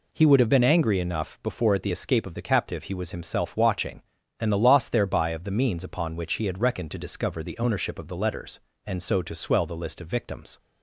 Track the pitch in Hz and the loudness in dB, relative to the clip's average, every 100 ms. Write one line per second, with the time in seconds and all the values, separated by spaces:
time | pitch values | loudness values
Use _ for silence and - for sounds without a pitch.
0 | _ - 156 135 113 131 123 170 117 95 | _ 2 6 6 6 4 6 4 4 0
1 | 90 82 78 - 110 - 113 98 101 87 | 0 -2 -4 -6 -8 0 2 2 0 -2
2 | - 120 98 85 - 131 - 82 - 92 | 0 0 0 -10 0 0 0 -8 -6 -6
3 | 90 87 - 107 87 - 113 101 - - | -4 -6 -4 -2 -2 2 2 2 -6 -10
4 | _ _ _ _ 107 101 120 135 - 117 | _ _ _ _ 0 4 6 4 4 2
5 | 101 92 82 82 92 101 131 87 87 - | 2 2 0 -2 -4 0 0 -2 -6 -4
6 | 82 82 82 - 107 92 120 - 80 87 | -4 -4 -6 -4 -4 0 -2 -2 -6 -6
7 | 85 - 104 85 82 - 120 101 - 85 | -6 -2 -2 -4 -8 -2 -2 0 -4 -6
8 | 82 90 107 69 - - _ _ - 92 | -8 -4 -2 -4 -8 -12 _ _ -6 -4
9 | - 101 87 82 - 113 85 85 82 - | 0 0 0 -6 0 2 2 -4 -4 -6
10 | 80 120 - 67 - - _ _ | -4 -6 -4 -10 -10 -14 _ _